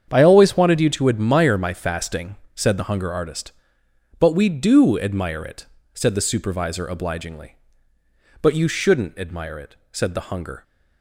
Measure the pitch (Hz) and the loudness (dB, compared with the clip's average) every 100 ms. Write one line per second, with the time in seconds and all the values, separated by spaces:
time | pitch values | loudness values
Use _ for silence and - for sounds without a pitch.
0 | _ 131 160 196 196 - 175 160 156 - | _ 4 8 8 6 4 2 4 0 2
1 | 135 110 110 147 160 101 90 90 - 85 | 0 2 2 4 2 2 -2 -4 -6 -6
2 | - 87 85 104 - - 120 95 - 101 | -6 -8 -10 -18 -20 -4 -2 -2 -4 -4
3 | 90 90 82 - - _ _ _ _ _ | -4 -6 -8 -12 -16 _ _ _ _ _
4 | _ _ 165 165 214 147 180 277 233 101 | _ _ 2 4 0 0 4 6 6 2
5 | 101 98 90 78 78 - - _ _ - | -2 -4 -4 -6 -12 -16 -20 _ _ -4
6 | 127 95 - 110 101 90 85 87 87 87 | -2 -2 -4 -4 -4 -6 -6 -6 -8 -8
7 | 90 82 82 78 73 _ _ _ _ _ | -8 -8 -10 -16 -20 _ _ _ _ _
8 | _ _ _ _ 156 156 160 - 196 160 | _ _ _ _ 0 0 -2 0 0 0
9 | 92 - 85 85 80 76 69 _ _ - | -2 -8 -10 -10 -10 -12 -16 _ _ -6
10 | 98 85 - 92 76 67 _ _ _ _ | -6 -6 -8 -10 -10 -14 _ _ _ _